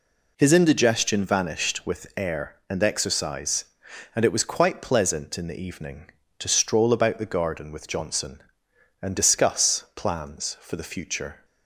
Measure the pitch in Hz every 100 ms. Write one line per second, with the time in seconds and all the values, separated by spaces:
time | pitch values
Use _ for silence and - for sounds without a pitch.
0 | _ _ _ _ 143 175 170 147 120 110
1 | - 104 95 98 87 78 - - - 85
2 | - - 92 78 71 _ _ 95 104 -
3 | 98 - 80 71 73 - - _ - -
4 | - 117 110 104 - - 180 - - 123
5 | 92 80 71 - 85 - 92 - 76 69
6 | - _ _ _ - - - 110 117 113
7 | 113 - 104 90 82 76 76 76 - 87
8 | 78 - 69 65 _ _ _ _ _ _
9 | 95 95 - - 127 - - - - -
10 | 104 85 73 76 - - - 85 80 -
11 | 80 - 71 - _ _